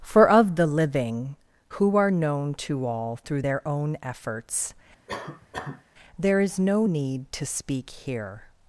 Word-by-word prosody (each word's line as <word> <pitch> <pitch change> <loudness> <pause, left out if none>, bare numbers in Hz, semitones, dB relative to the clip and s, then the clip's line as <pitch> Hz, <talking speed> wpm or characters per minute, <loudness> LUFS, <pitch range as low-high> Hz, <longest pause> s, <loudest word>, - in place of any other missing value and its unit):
For 220 0 +7
of 210 -4 +7
the 170 -1 +4
living, 140 -4 -1 0.4
who 200 0 +2
are 200 -1 +5
known 145 -5 -1
to 140 -3 -5
all 115 0 -5
through 145 -2 -5
their 140 +2 -2
own 150 +1 -3
efforts, 115 -3 -5 1.4
there 195 +2 +3
is 195 -1 0
no 200 +3 +3
need 135 -9 -2
to 145 - -6
speak 135 -1 -5
here. 110 -6 -9
145 Hz, 140 wpm, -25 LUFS, 130-185 Hz, 1.4 s, For